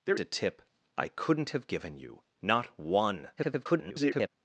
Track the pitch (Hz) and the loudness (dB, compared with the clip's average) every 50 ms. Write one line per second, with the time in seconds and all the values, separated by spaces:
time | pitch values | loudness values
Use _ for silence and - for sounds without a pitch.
0 | _ - 101 107 90 - - - 110 92 - - _ _ _ _ _ _ _ - | _ 2 0 0 0 -4 -2 0 0 -2 -2 -4 _ _ _ _ _ _ _ -2
1 | 127 - _ - - - 160 151 147 - - 139 - - - 80 - 85 73 67 | -2 -2 _ -4 2 2 2 2 2 -2 -4 -6 -4 -2 -4 -4 -4 -8 -12 -12
2 | 65 60 57 - _ _ _ _ - 98 113 120 120 - _ - - 80 90 101 | -14 -16 -16 -20 _ _ _ _ 2 2 2 2 2 -4 _ -10 -2 2 4 4
3 | 110 104 98 80 69 - _ - 151 147 127 135 - - 170 160 - 87 - - | 4 2 0 -4 -8 -14 _ -4 -4 -2 -2 -4 0 0 0 0 0 -6 -4 0
4 | - 285 - 139 107 - _ _ | 0 2 2 2 0 -2 _ _